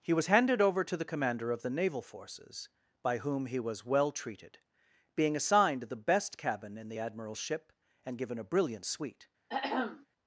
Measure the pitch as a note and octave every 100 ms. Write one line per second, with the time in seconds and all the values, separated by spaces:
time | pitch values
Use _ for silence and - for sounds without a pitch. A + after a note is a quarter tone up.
0 | - E3 D#3+ G#3+ B3+ B3 G3+ F#3 E3+ E3+
1 | E3 D3+ C3 A#2+ A#2 A#2+ B2+ C#3 F#3 C3+
2 | - G2 G2 - - - - _ _ _
3 | B2+ A#2+ C#3 C#3 B2+ B2+ A#2 G#2+ A#2+ C3+
4 | D3 - - G2+ - - _ _ _ _
5 | _ - D#3 D3+ - G#3 F#3+ C3+ A#2 A#2
6 | G#2+ G3 - - C3 G#2+ G#2 G#2+ A2 A2+
7 | A2+ A2 A2 G#2+ - D#3 _ _ _ _
8 | - B2 A#2+ A#2 G2+ F3+ D#3+ G#2+ - -
9 | C#3+ - - _ _ A#3+ C#4 C4 A3 E3
10 | _ _